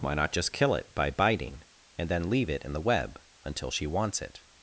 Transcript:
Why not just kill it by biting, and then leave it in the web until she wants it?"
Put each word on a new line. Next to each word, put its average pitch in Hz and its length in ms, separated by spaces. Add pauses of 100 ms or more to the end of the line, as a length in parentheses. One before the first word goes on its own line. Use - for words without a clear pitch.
Why 69 120
not 76 180
just 87 200
kill 139 240
it - 180
by 71 180
biting, 80 520 (340)
and 82 120
then 85 220
leave 117 200
it 71 140
in 69 100
the 78 80
web 87 400 (240)
until 71 240
she - 160
wants 95 360
it?" - 220 (200)